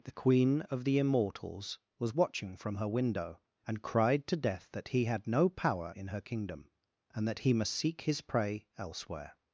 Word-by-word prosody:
The 130 - -12
Queen 130 +3 +5
of 130 -1 -3
the 140 0 +4
Immortals 105 -7 0 0.2
was 120 +1 -2
watching 105 - +1
from 100 +2 -6
her 105 +1 -2
window, 105 -8 -1 0.3
and 110 -1 -5
cried 125 +5 +3
to 185 - +2
Death 115 - -3
that - - -8
he 125 -2 +3
had 115 -3 -2
no 150 +11 +5
power 85 - -1
in 95 0 -10
her 105 +1 -5
kingdom, 105 -5 -7 0.4
and 110 - -1
that 110 - -2
he 130 - +5
must 110 -5 +2
seek 160 +1 -1
his 150 -1 0
prey 105 -6 -1
elsewhere. - - -9
115 Hz, 190 wpm, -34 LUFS, 105-135 Hz, 0.4 s, Queen